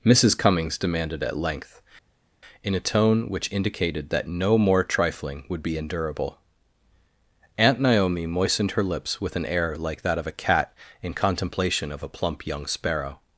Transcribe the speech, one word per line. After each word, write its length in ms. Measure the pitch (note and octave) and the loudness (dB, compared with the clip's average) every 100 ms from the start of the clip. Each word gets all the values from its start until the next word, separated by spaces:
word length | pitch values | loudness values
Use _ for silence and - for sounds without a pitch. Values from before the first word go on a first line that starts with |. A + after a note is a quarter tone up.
Missus 300 | A2 A#2+ A2+ | 6 6 6
Cummings 460 | - G#2+ F2+ D#2+ - | 4 2 2 -2 -4
demanded 420 | F#2 E2 D#2+ D2+ | -2 -2 -4 -4
at 160 | B1+ C#2+ | -4 -2
length, 420 | E2 D2 - - _ - _ _ _ _ - - | -4 -4 -12 -20 _ -20 _ _ _ _ -20 -10
in 120 | G2+ | -4
a 60 | F#2+ | -4
tone 500 | - G#2+ A2 A2 A2+ | 0 2 4 2 0
which 200 | F#2+ - | -6 -4
indicated 600 | G2+ G2+ - F2 D2+ C#2+ | -2 -4 -2 -2 -2 -2
that 160 | C#2 - | -4 -2
no 320 | F2 F#2+ A2 | -2 2 4
more 240 | G2+ F#2 | 6 4
trifling 640 | F2+ - E2+ - D2 C#2 - | 2 0 0 -2 -8 -8 -8
would 140 | F2 | -6
be 160 | E2 D#2 | -4 -4
endurable. 600 | D#2 F2 D#2+ D2+ C#2 - _ _ _ _ _ _ _ _ _ _ _ - | -4 -4 -4 -4 -6 -8 _ _ _ _ _ _ _ _ _ _ _ 2
Aunt 220 | A2+ C3 | 2 4
Naomi 460 | C3+ A2 F#2 F2 E2 | 4 4 4 0 -2
moistened 460 | E2+ F#2 - G2+ | 0 0 0 0
her 120 | - | 0
lips 380 | F#2+ F2 - - | -2 -4 -6 -6
with 160 | F#2 F2+ | -4 -4
an 80 | C2+ | -2
air 300 | F2 E2 D#2 | -2 -2 -4
like 240 | D#2+ D#2 | -6 -4
that 160 | F#2 E2 | -2 -2
of 100 | D#2+ | -4
a 40 | |
cat 420 | - - E2 C#2+ _ - - | -4 2 2 2 _ -20 -10
in 120 | F2+ | -8
contemplation 800 | E2 G2+ F2+ F2+ - F2+ - D2+ | 0 0 0 -2 -2 -2 -2 -4
of 120 | D2 | -8
a 60 | C#2+ | -10
plump 360 | - F2 D2 - | -4 -4 -4 -6
young 200 | D2 C#2+ | -6 -6
sparrow. 540 | - F2 D#2 C#2 D#2+ _ | -4 -2 -2 -4 -12 _